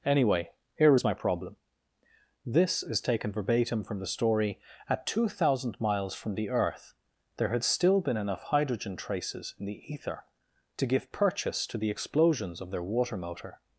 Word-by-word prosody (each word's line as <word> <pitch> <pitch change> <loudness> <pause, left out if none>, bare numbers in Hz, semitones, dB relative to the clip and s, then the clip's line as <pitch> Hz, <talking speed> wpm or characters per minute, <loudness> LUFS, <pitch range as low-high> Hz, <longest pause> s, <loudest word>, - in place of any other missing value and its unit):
Anyway, 120 -12 +3 0.3
here 155 -2 +8
is 130 - +5
my - - +2
problem; - - -3 0.9
this 170 +9 +3
is 110 -2 -1
taken 110 -4 -1
verbatim 115 +2 +1
from 100 -2 -6
the 95 - -6
story: 110 0 +1 0.3
"At 130 - -1
two 230 +1 +2
thousand 135 - 0
miles 100 -3 0
from 105 -3 -5
the 110 0 -3
Earth - - -1 0.4
there - - +1
had 120 0 -1
still 190 +7 +5
been 125 - -1
enough 100 -3 -3
hydrogen 125 -10 0
traces - - -5
in 100 - -7
the 105 +8 -8
ether 145 - -7 0.5
to - - -1
give - - 0
purchase - - +1
to - - -5
the 110 0 -1
explosions 125 - +1
of 95 -1 -9
their 90 - -3
water 120 +5 -1
motor." 85 -2 -9
110 Hz, 170 wpm, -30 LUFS, 100-135 Hz, 0.9 s, here